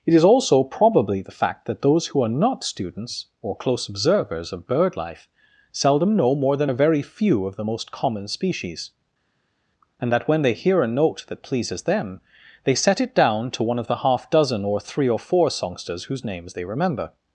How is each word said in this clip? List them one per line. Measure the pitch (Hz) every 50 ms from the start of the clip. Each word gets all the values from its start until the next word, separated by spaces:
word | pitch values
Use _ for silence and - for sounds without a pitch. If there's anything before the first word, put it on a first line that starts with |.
| _
It | - 165
is | 160 160
also | 190 233 262 - - 147 131 131
probably | 135 - - 208 226 220 156 107 98 101 98
the | 92 -
fact | - - - 90 - _ _
that | - 110 - -
those | 139 151 170 -
who | - - 139 120
are | 113
not | 117 139 190 254 262 - -
students, | - - - 101 87 - 95 110 120 - - - _ _ _
or | - 104 95
close | - - 135 123 113 -
observers | - 101 101 107 151 196 202 147 - 85 82 85 -
of | - 90 -
bird | - 123 143 180 185 -
life, | - 82 85 80 - - _ _ _ _ _ _ _ _ _
seldom | - - - 139 143 143 170 202 220
know | 196 131 120 143
more | 151 135 135 143
than | 135 147 139
a | 127
very | 117 143 160 165 147 135
few | - _ - 214 208 151 104 95
of | 98 98
the | - 107
most | 107 113 107 - -
common | - - - 135 110 101 98
species; | 104 - - - 185 165 - - 90 80 - - - _ _ _ _ _ _ _ _ _ _ _ _ _ _ _ _ _ _ _ _ _ _
and | 127 120
that | 117 117 - -
when | 156 160
they | 147 123 107
hear | - - 180 190 175
a | 135 113
note | 117 135 156 151 - - - _
that | 90 -
pleases | - - 139 123 104 - 95 87
them | - - 185 220 135 95 92 - _ _ _ _ _ - - _ _
they | 135 131
set | - - 196 190 -
it | 262 - _
down | - 156 123 107 107 117 127
to | - -
one | 113 113 120 120
of | 117
the | - 123 -
half | - 135 127 123 - _
dozen | - 160 151 127 127 101 98
or | 101 104 101
three | - - - - 139 123
or | 113 107
four | - - 180 180 165 135
songsters | - - - 90 90 - - - 87 87 -
whose | - 135 127 -
names | 113 - 87 85 87 -
they | 92 87
remember. | 90 110 135 175 190 147 95 82 80 _ _ _ _